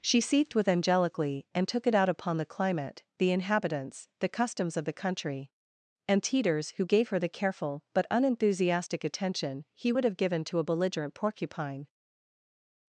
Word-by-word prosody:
She 245 - +5
seethed 285 +4 +3
with 215 -3 +2
angelically, 175 -6 +2
and 180 +1 +1
took 245 0 -2
it 240 - +4
out 190 -2 +6
upon 170 -1 -1
the 155 - -2
climate, 165 -4 -3
the 185 -1 +3
inhabitants, 180 -7 -1
the 185 - 0
customs 195 -7 -2
of 160 - -3
the 160 - -3
country, 150 -7 -4 0.6
and 200 0 +4
Teeters 170 -13 +1
who 190 - -2
gave 215 +6 +4
her 185 -3 +1
the 175 - 0
careful 170 -6 -3
but 185 - +2
unenthusiastic 195 -9 +2
attention 155 -4 -3
he 240 - -1
would 260 +2 +1
have 225 -6 +2
given 180 -4 0
to 165 +1 -1
a - - -1
belligerent 165 -3 -1
porcupine. 155 -9 -5
180 Hz, 165 wpm, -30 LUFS, 160-205 Hz, 0.6 s, out